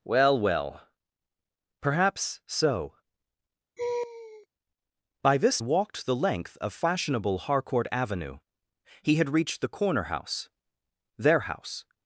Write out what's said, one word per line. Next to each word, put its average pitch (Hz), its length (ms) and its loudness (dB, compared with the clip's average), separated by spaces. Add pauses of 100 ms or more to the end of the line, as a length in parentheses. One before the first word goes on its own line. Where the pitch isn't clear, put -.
Well, 135 360 4
well. 80 480 0 (920)
Perhaps 175 680 0
so... 104 480 0 (2250)
By 139 160 4
this 214 240 2
walked 160 440 -2
the 127 100 0
length 127 460 -4
of 101 100 -4
fashionable 120 680 -2
Harcourt 131 520 0
Avenue; 92 460 -4 (640)
he 151 140 4
had 156 140 2
reached 156 300 0
the 123 80 0
corner 160 360 0
house, - 460 -6 (680)
their 143 220 4
house. - 440 -8 (220)